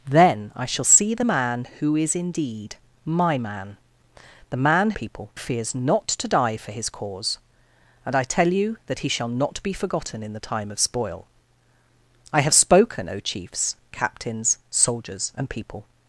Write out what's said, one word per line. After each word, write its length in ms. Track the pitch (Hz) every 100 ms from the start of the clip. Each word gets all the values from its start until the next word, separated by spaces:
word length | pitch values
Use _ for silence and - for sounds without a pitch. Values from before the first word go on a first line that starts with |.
| -
Then 440 | 147 180 107 104
I 100 | -
shall 200 | 127 -
see 280 | 127 - 208
the 120 | 226
man 440 | 240 156 123 120 123 -
who 180 | 151 151
is 200 | 160 175
indeed 600 | 175 170 139 110 107 - _ _
my 340 | - 170 175 139
man, 380 | 110 101 98 104 _ _ _ - - - -
the 60 | 127
man 360 | 139 170 214 196
people 340 | 110 - 104 -
fears 380 | - 120 110
not 340 | 131 127 208 -
to 200 | - 226
die 280 | 175 120 110
for 160 | -
his 160 | 110 110
cause; 500 | - 104 95 110 - _ _ _ _ _ _ -
and 80 |
I 100 | 135
tell 240 | 131 - 170
you 280 | 190 208 226 -
that 140 | 131
he 80 | 143
shall 200 | - 120
not 340 | 123 143 -
be 100 | 202
forgotten 500 | 185 190 170 - 113
in 100 | 107
the 80 | 107
time 300 | - 110 104
of 100 | 104
spoil. 460 | - 123 107 85 - _ _ _ _ _ _ _ _ _ -
I 80 | 151
have 140 | 143
spoken, 540 | - - 185 233 - 85
O 120 | 98
chiefs, 560 | - 101 87 - - - _
captains, 680 | - 123 - 120 113 110 - _
soldiers, 640 | - - 120 107 95 - -
and 140 | 131
people. 340 | 117 104 101 - _